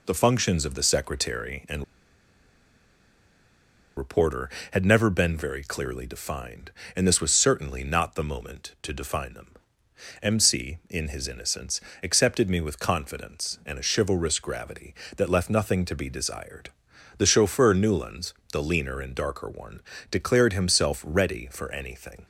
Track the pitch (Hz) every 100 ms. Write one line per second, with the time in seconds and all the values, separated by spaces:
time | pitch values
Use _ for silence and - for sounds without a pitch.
0 | - 92 120 123 - 85 73 65 - 73
1 | - 71 - 58 60 69 - 78 - _
2 | _ _ _ _ _ _ _ _ _ _
3 | _ _ _ _ _ _ _ _ _ -
4 | 65 - 80 64 65 - - 101 92 110
5 | 110 92 87 82 78 67 69 - 65 62
6 | 64 - - 71 60 53 - - - -
7 | 92 87 80 - 135 131 73 65 69 85
8 | 82 - 76 67 62 67 - - - 69
9 | - 78 65 57 - - _ _ _ _
10 | - - 104 110 - 65 62 82 _ 87
11 | 76 76 69 60 55 - - - - -
12 | 95 - 123 - 101 87 78 76 - 85
13 | 71 - 53 - - - - 67 - -
14 | 101 92 80 - - 60 58 - 65 -
15 | - - - 90 - 107 104 95 87 76
16 | 65 62 - 55 50 - - _ _ -
17 | - - 98 120 101 - 120 92 107 87
18 | 58 58 85 - _ 80 73 85 67 67
19 | 67 65 71 69 - - - - - -
20 | - 95 - 123 120 95 87 - 76 73
21 | - 87 92 57 62 - - 71 64 62
22 | - -